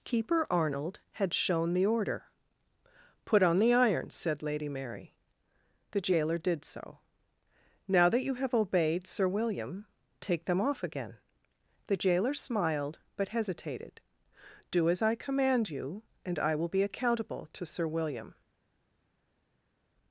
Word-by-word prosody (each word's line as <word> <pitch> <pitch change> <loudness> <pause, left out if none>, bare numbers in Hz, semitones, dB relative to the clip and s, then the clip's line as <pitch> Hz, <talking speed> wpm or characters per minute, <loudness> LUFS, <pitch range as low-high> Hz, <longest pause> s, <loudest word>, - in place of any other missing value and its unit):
Keeper 260 +8 +1
Arnold 160 +1 0
had 195 -5 -1
shown 170 -1 +2
the 185 +1 +3
order. 220 0 0 1.0
"Put 210 -3 +5
on 175 0 +5
the 230 +3 +6
irons," 240 -6 +3
said 155 -3 -2
Lady 150 0 -3
Mary. 135 -4 -8 0.8
The 200 - +1
jailer 170 -3 +2
did 165 -2 -1
so. - - -9 0.9
"Now 180 -2 +6
that 245 +8 +2
you 270 -1 -1
have 260 -1 -3
obeyed 180 -5 +2
Sir 190 0 0
William, 205 -1 -3 0.4
take 175 -4 -2
them 180 +2 +2
off 285 +1 -1
again." - - -6 0.7
The 200 -3 +1
jailer 190 +9 +2
smiled, 160 - -1 0.2
but 200 -1 -1
hesitated. 215 -6 -5 0.7
"Do 170 -2 +3
as 175 +3 +2
I 220 +1 +3
command 265 -4 +1
you, 150 +8 -6 0.2
and 175 -4 -3
I 155 0 +2
will 165 +2 -2
be 195 +2 +2
accountable 225 -3 -2
to 180 - -7
Sir 165 +2 -3
William." 155 -7 -4
185 Hz, 135 wpm, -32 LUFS, 165-220 Hz, 1.0 s, the